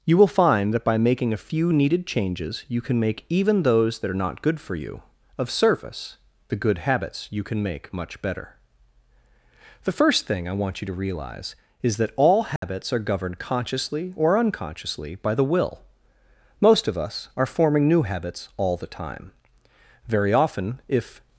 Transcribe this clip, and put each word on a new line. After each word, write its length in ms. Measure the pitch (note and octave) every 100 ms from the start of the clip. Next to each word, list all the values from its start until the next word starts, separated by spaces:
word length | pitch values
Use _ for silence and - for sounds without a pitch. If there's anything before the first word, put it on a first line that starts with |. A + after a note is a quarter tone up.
You 140 | - E3+
will 100 | G3+
find 460 | - F3 G#2+ G2+
that 100 | A2+
by 140 | - A2+
making 340 | A#2 B2+ A#2+
a 160 | G#2+ -
few 240 | D#3 E3+
needed 360 | D3+ C#3 F3 F3+
changes 580 | B2+ F#2+ F2+ D#2 - -
you 120 | A#2+
can 180 | - A#2+
make 280 | A2 G#2+ _
even 360 | F3 G3 G#3+
those 340 | C#3 A2+ A2+ -
that 120 | G2
are 120 | F#2+
not 200 | F#2 C2+
good 180 | - D#3
for 140 | -
you, 280 | F2 A#1 - _ _ _ -
of 140 | B2
service; 680 | - A3+ F#3 A#1+ - - - _ _ _
the 80 | G2+
good 220 | A2 F2+
habits 480 | C3+ B2 F2+ - -
you 140 | G#2
can 180 | G2 G#2+
make 300 | G2+ D#2 -
much 300 | F#2 E2 -
better. 340 | G2 F2 - _ _ _ _ _ _ _ _ _ _ _ - -
The 80 | -
first 340 | - D4+ - -
thing 220 | F#2 F2
I 60 |
want 260 | G2 G2 F2+
you 60 | G2
to 60 |
realize 600 | F2+ F#2+ F2 C2 G#1+ - - _ _
is 160 | B2 A2
that 160 | A2 -
all 280 | D3+ G3+
habits 480 | A3 C#3+ F#2 F#2+ -
are 140 | A#2+ G#2
governed 300 | G2 F#2 F2
consciously 760 | - B2 A#2 C3 - D3+ F3+ F#3
or 220 | D#3 G#3
unconsciously 760 | A3+ - D2+ D2 - - D2+ F#2
by 180 | G#2+
the 100 | A#2+
will. 380 | C3+ F3+ B2+ - - _ _ _ _ _ _ _
Most 260 | G#3 A3 -
of 80 | F2
us 320 | D2+ - - -
are 100 | C3
forming 400 | - D#3+ D3 D3
new 140 | E3+
habits 460 | G#2+ F2+ E2+ - - -
all 200 | F#2+ F2
the 80 | -
time. 460 | - D#2+ G#1+ - _ _ _ _ _ _ _ -
Very 240 | A2 G2+
often, 480 | A#2 D#3 - F#2+ C3 -
if 320 | B2 - - _